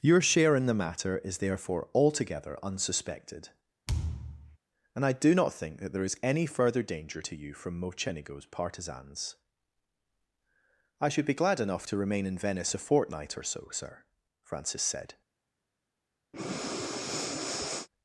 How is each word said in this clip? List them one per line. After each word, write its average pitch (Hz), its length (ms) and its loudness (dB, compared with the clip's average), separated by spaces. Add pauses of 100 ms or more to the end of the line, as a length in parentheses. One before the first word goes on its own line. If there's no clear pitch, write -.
Your 170 160 10
share 160 360 6
in 127 100 4
the 120 80 4
matter 92 460 0
is 92 180 -6
therefore 95 560 -2
altogether 110 680 2
unsuspected, - 880 -6 (1500)
and 135 100 0
I 135 60 6
do 143 240 6
not 180 180 4
think 80 280 -8
that 95 100 -4
there 95 140 0
is 95 180 -2
any 147 240 2
further 123 340 2
danger 80 400 -6
to 80 160 -8
you 73 200 -10
from 87 240 -6
Mocenigo's 76 680 -6
partisans." 76 920 -8 (1600)
"I 143 100 2
should 147 160 2
be 139 160 0
glad 180 180 4
enough 98 280 0
to 104 100 0
remain 101 300 2
in 92 100 -2
Venice 92 380 -2
a - 20 -6
fortnight 82 580 0
or - 60 -8
so, - 300 -8
sir," - 340 -12 (380)
Francis - 400 -6
said. - 320 -6 (3000)